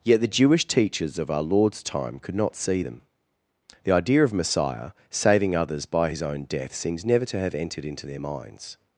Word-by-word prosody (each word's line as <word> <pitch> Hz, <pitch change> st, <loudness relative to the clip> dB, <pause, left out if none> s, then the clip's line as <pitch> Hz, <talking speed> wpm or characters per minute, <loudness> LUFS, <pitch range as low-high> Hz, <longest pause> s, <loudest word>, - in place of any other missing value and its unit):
Yet 115 Hz, -1 st, +6 dB
the 120 Hz, -, +1 dB
Jewish 140 Hz, -, +5 dB
teachers 80 Hz, -, 0 dB
of -, -, -4 dB
our 75 Hz, -1 st, -1 dB
Lord's 105 Hz, +5 st, +2 dB
time 70 Hz, -2 st, -5 dB
could 95 Hz, -, -11 dB
not 105 Hz, +2 st, -1 dB
see 95 Hz, -1 st, -1 dB
them. -, -, -7 dB, 0.8 s
The 95 Hz, -, -2 dB
idea 125 Hz, -, +5 dB
of 135 Hz, -7 st, +3 dB
Messiah" 85 Hz, -4 st, -1 dB, 0.2 s
saving 100 Hz, -4 st, +3 dB
others" 75 Hz, -3 st, -2 dB
by 85 Hz, -1 st, 0 dB
His 80 Hz, +1 st, -6 dB
own 70 Hz, -1 st, -5 dB
death 65 Hz, 0 st, -6 dB
seems 85 Hz, +4 st, -5 dB
never 120 Hz, +1 st, +4 dB
to 100 Hz, -5 st, -5 dB
have 90 Hz, -4 st, -3 dB
entered 80 Hz, 0 st, -6 dB
into 75 Hz, -1 st, -9 dB
their 70 Hz, 0 st, -10 dB
minds. 70 Hz, -2 st, -10 dB
85 Hz, 200 wpm, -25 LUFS, 75-105 Hz, 0.8 s, Yet